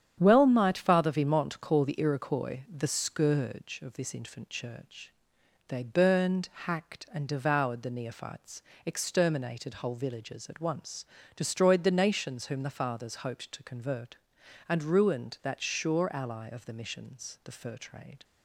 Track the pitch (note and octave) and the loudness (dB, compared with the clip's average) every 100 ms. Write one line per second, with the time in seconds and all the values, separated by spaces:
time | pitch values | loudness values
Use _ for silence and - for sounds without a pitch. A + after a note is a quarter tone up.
0 | _ - F3+ A#3+ C#4 A#3+ F#3+ F#3 - E3+ | _ 4 8 10 8 6 4 2 4 4
1 | D#3 D3 C#3+ D#3 C#3+ - - D3+ C#3 - | 4 2 2 2 0 -8 2 2 2 0
2 | D3+ C#3+ - C3+ - B2+ C3+ D#3 D3 - | 0 0 -2 -4 -4 -8 -12 -6 -4 -2
3 | - - D3+ D3 A2+ - - - B2 - | -4 0 2 2 -2 -8 -12 -12 -12 -8
4 | B2+ A#2+ A#2 - A2+ - A#2+ A#2 - - | -8 -8 -12 -14 -12 -10 -10 -14 -18 -20
5 | - _ _ _ _ _ _ B2+ B2 F3 | -20 _ _ _ _ _ _ -8 0 4
6 | F#3 F#3 F#3 F#3 F3+ - - E3 _ - | 6 6 2 0 -4 -8 -4 -4 _ -20
7 | - F3 C#3 C#3+ C#3+ D3 C3 A#2+ B2 B2 | -10 -6 -4 0 2 2 2 -2 -6 -6
8 | A#2 - - - - - _ - - - | -8 -10 -12 -12 -16 -20 _ -10 -8 -6
9 | - F#3+ E3+ D3+ B2 A#2 - - B2+ A#2+ | -2 2 2 2 -4 -10 -12 -8 -8 -4
10 | C3+ A#2 G#2+ A2 - - E3 D3 - - | -6 -6 -12 -14 -14 -6 -6 -6 -10 -14
11 | - - - - D3 - F#3 F#3 F3+ F#3 | -16 -20 -20 -6 -6 4 6 6 4 4
12 | G3+ G3 - B2+ - C3+ C#3 - B2+ A#2 | 2 0 -6 -8 -6 -4 -4 -4 -4 -4
13 | A2+ - C3 B2 - - - A#2+ A#2+ B2 | -8 -8 -8 -8 -12 -16 -14 -8 -6 -6
14 | A#2+ - _ _ - - - E3+ D3+ F#3 | -8 -20 _ _ -20 -20 -2 -2 4 4
15 | G#3 C3+ A#2+ - C#3 C3 - - D#3+ D#3+ | 4 2 -6 -6 -6 -4 -6 -4 0 0
16 | F3+ C#3 B2 A2 A2 A#2 - A2+ A2 - | 0 -4 -6 -8 -10 -12 -12 -10 -10 -10
17 | A2 B2+ - - - - A#2+ A2+ - - | -12 -14 -16 -14 -18 -12 -12 -10 -14 -16
18 | B2+ C3+ - _ | -18 -20 -20 _